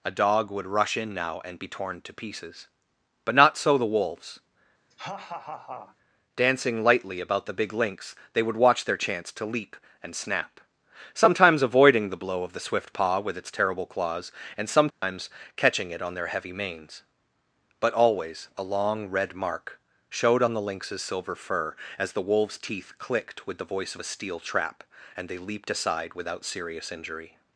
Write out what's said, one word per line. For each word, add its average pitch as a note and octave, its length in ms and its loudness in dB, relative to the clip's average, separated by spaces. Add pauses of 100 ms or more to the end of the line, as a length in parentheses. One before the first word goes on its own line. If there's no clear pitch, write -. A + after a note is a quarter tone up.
A G2 80 -2
dog G#2 380 4
would G2+ 160 -4
rush G2+ 320 0
in A2 160 -6
now E2+ 320 -6
and F2 140 -12
be F#2 80 -10
torn F#2 340 -8
to - 120 -16
pieces; - 540 -12 (560)
but A2+ 120 -2
not D3 200 8
so D3 220 4
the B2 80 2
wolves. G2+ 540 -2 (2000)
Dancing B2 480 2
lightly A2 380 4
about G2 240 -2
the G2+ 80 -8
big G#2 180 -2
lynx G#2+ 420 -4 (200)
they A#2 80 2
would A2 160 -2
watch A#2+ 260 6
their G2 140 0
chance F2 340 -6
to - 140 -6
leap A2 320 -8 (240)
and E2+ 120 -12
snap, - 460 -4 (540)
sometimes E3+ 480 8
avoiding B2 480 8
the F#2 80 -6
blow F#2 260 -4
of F2 80 -10
the E2+ 80 -8
swift - 320 -4
paw F#2+ 280 2
with G2 180 -6
its - 120 -14
terrible F#2 360 -2
claws, F2 460 -6 (260)
and G#2+ 100 -4
sometimes F#2+ 600 0 (260)
catching G#2 360 0
it E2+ 100 -8
on F2+ 100 -6
their F2+ 140 -6
heavy F#2 260 -6
manes; F2 520 -10 (760)
but A2+ 140 0
always F#2+ 640 2
a G2 40 -6
long G2+ 460 0
red F#2+ 260 -2
mark F2+ 460 -6 (300)
showed A#2+ 320 4
on A#2 100 2
the A2 100 -2
lynx's G2 380 -8
silver F#2 360 -6
fur D#2+ 380 -4 (240)
as F#2+ 140 -4
the G#2 80 -2
wolves' G#2 380 2
teeth - 400 -10
clicked - 480 -6
with F#2 100 -6
the - 80 -10
voice F#2+ 320 -6
of F#2 60 -14
a F2+ 100 -10
steel F2+ 300 -8
trap - 440 -4 (320)
and F2+ 140 -10
they F2+ 80 -6
leaped G2+ 320 -10
aside E2+ 460 -2
without F2 300 -8
serious E2+ 460 -8
injury. E2 460 -12 (180)